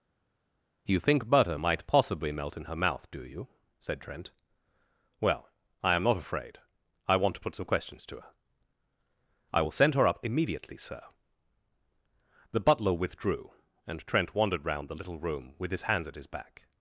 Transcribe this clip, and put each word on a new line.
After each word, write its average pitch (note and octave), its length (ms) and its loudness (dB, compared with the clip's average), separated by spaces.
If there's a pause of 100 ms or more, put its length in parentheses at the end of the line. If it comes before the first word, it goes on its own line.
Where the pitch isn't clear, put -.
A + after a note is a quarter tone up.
(880)
"You F#2 140 4
think C3+ 280 2
butter G#2 300 4
might E2 300 0
possibly D#2+ 440 2
melt D2 260 -6
in D2+ 80 -8
her D#2+ 100 -8
mouth, E2+ 360 -2
do E2+ 140 -12
you?" C2+ 240 -12 (300)
said D2 240 -8
Trent. D2+ 300 -12 (840)
"Well, G2 300 0 (340)
I F2+ 120 4
am F2 80 2
not A2 140 4
afraid. - 420 -8 (480)
I F#2+ 100 6
want F#2+ 180 2
to - 60 -12
put - 140 -6
some F#2 100 -8
questions - 420 -4
to - 100 -14
her." - 120 -18 (1200)
"I E2+ 120 4
will D#2 100 0
send C#3 240 4
her B2+ 140 6
up - 160 -2
immediately, A#2 540 -4
sir." - 260 -12 (1500)
The A2+ 100 0
butler G2+ 320 4
withdrew, F2 600 -2 (340)
and - 140 -6
Trent - 340 -2
wandered F#2+ 300 0
round D2 240 -4
the - 80 -8
little E2+ 240 -10
room C#2+ 360 -6
with F#2 140 -6
his F#2 120 -4
hands F2 260 -2
at C#2+ 80 -14
his C#2+ 100 -12
back. - 400 -14 (140)